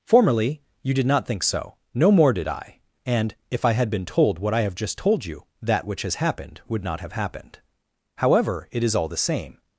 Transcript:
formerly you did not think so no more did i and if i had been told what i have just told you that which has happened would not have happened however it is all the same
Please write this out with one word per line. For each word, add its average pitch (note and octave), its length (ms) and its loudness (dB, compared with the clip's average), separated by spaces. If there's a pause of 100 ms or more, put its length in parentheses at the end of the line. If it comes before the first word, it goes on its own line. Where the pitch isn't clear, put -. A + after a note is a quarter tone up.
formerly D3 560 4 (200)
you C3 120 -2
did C3 120 2
not C#3 200 2
think G#2 180 -4
so - 320 -4 (180)
no D3+ 160 4
more D#3 240 6
did E2+ 140 -2
i - 320 -10 (260)
and A2 300 0 (140)
if B2+ 160 -2
i A#2 80 4
had A#2 160 0
been F#2+ 160 -4
told G#2+ 320 2
what G#2 160 -2
i A#2 80 0
have G2 140 -2
just - 220 -6
told F#3+ 280 0
you D#2 180 -10 (180)
that G#2+ 240 0
which G2 180 -6
has F#2+ 120 -4
happened - 520 -6
would G#2+ 160 -4
not E2 160 -6
have F2 120 -12
happened - 480 -8 (560)
however C3 560 0
it A#2 120 -2
is A2 120 0
all E2 120 0
the D#2+ 100 -6
same D#2 420 -6 (180)